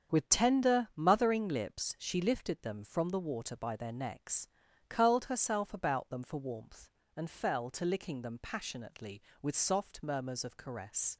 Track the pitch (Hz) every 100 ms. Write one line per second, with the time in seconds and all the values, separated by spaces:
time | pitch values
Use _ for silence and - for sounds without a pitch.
0 | _ 160 - - 240 269 254 247 226 -
1 | 160 208 233 226 208 131 101 - - -
2 | - 180 185 254 - 160 113 104 104 170
3 | 175 190 165 120 113 117 117 110 117 120
4 | 127 101 - - - _ _ _ _ -
5 | 233 240 - 247 - 214 202 190 156 131
6 | - 127 127 151 135 113 113 - - _
7 | _ - 160 - 214 135 120 - 175 185
8 | - 131 117 117 - 214 - 127 113 -
9 | 107 101 _ _ 143 - - 190 - -
10 | 151 139 127 123 123 - - 117 98 -
11 | -